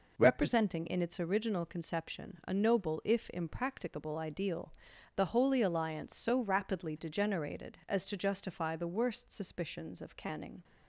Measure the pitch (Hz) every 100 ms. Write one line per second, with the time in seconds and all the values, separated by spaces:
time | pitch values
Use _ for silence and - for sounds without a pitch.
0 | _ - 202 - 277 233 214 165 165 180
1 | 175 - 170 208 220 190 170 175 - 165
2 | - - - - - 190 220 233 170 160
3 | - 233 - - 165 - 262 - - 156
4 | 156 156 160 156 202 160 - - - -
5 | - - 190 233 269 262 196 165 160 156
6 | - - - 254 202 196 - 185 165 156
7 | 160 175 208 190 147 175 - - - 190
8 | - 196 196 190 - - 160 160 170 185
9 | 247 - - - 190 - 165 - 160 175
10 | - - - 156 - 185 - -